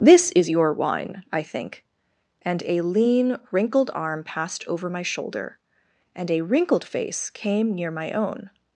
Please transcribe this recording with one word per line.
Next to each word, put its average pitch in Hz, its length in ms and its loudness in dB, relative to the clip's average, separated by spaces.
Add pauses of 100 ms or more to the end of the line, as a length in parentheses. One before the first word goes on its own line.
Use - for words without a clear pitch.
"This 349 280 10
is 170 180 4
your 160 240 2
wine, 139 580 -4
I 156 120 -2
think," - 420 -12 (560)
and 180 240 -4
a 175 160 0
lean, 240 560 2 (140)
wrinkled 233 420 2
arm 156 300 -6
passed - 440 -8
over 175 220 -4
my 180 140 -6
shoulder, - 560 -8 (560)
and 175 160 -4
a 165 100 0
wrinkled 240 420 2
face - 460 -8
came 208 460 -2
near 170 160 -6
my 160 200 -8
own. 202 380 -6 (260)